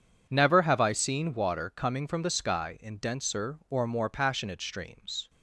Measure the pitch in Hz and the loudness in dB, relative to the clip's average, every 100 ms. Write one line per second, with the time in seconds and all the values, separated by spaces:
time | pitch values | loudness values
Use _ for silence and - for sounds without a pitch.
0 | _ _ _ 135 143 175 160 123 113 - | _ _ _ 4 6 6 6 4 4 2
1 | - 135 165 117 95 82 85 - 127 131 | -2 -2 -4 0 0 0 -4 -4 -4 -2
2 | 143 170 170 - - 87 82 - 110 104 | -4 -4 -2 -2 0 -2 -2 -10 -12 -6
3 | 113 131 - 104 110 156 _ 131 120 117 | -6 -4 -4 -4 -6 -8 _ -2 -2 0
4 | 110 - 135 131 104 90 - 98 82 - | -2 0 -2 0 -6 -8 -8 -8 -12 -14
5 | - - - _ | -10 -10 -10 _